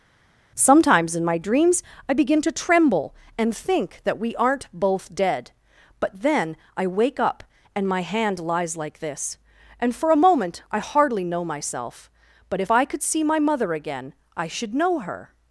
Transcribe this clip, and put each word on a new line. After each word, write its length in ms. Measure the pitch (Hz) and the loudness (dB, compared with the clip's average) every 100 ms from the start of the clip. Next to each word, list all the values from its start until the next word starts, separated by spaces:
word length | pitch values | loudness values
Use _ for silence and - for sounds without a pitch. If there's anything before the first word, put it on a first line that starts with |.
| _ _ _ _ _ | _ _ _ _ _
Sometimes 600 | - - 294 294 180 165 170 | 0 6 6 8 4 2 -2
in 80 | |
my 140 | 170 170 | -2 -2
dreams 440 | 185 254 349 349 - - - | 0 2 4 2 -4 -16 -4
I 60 | |
begin 260 | 254 254 311 | 0 2 2
to 100 | 320 | 0
tremble 600 | - - 349 311 180 127 - - - | -4 2 4 4 2 -2 -14 -16 -4
and 200 | 226 208 | -2 -2
think 440 | - 370 185 - | -2 -2 -2 -4
that 140 | - 143 | -4 -2
we 180 | 233 - | -4 0
aren't 320 | 240 269 - | 0 0 -6
both 420 | 175 196 190 - | -2 -2 -2 -6
dead; 360 | 151 190 139 127 _ _ _ _ _ | -2 -2 -2 -8 _ _ _ _ _
but 220 | - 190 | -8 -2
then 340 | 254 285 160 160 _ - | 0 0 -2 -8 _ -6
I 100 | 190 | -4
wake 320 | 185 240 - | 0 -2 0
up 260 | 233 - - _ _ | -4 -4 -16 _ _
and 140 | - 196 | -4 -2
my 140 | 185 | -2
hand 360 | 170 220 220 180 | -2 -2 -2 -2
lies 380 | 165 170 170 165 | -4 -2 -4 -6
like 240 | 151 _ | -10 _
this, 360 | 156 143 - - _ _ - - | -10 -8 -10 -12 _ _ -20 -4
and 140 | 247 | -4
for 160 | 233 320 | 0 2
a 60 | 311 | 6
moment 460 | 359 330 180 - - | 6 4 0 -8 -6
I 80 | 208 | -6
hardly 460 | - 294 294 220 | 0 2 2 0
know 200 | 175 175 | -2 -4
myself. 680 | 170 147 - 135 120 - - _ _ _ _ | -4 -6 -6 -8 -8 -12 -20 _ _ _ _
But 100 | 185 | -4
if 120 | 190 | 2
I 160 | 233 277 | 2 2
could 160 | 320 | -4
see 220 | - 320 | -4 -2
my 160 | 302 311 | 0 2
mother 340 | 302 294 202 | 0 0 -2
again 400 | 156 156 135 131 _ _ - | -4 -6 -8 -10 _ _ -10
I 120 | 165 | -8
should 260 | - 220 | -8 -4
know 260 | 254 359 339 | 0 0 0
her." 320 | 175 95 98 _ _ | -4 -10 -14 _ _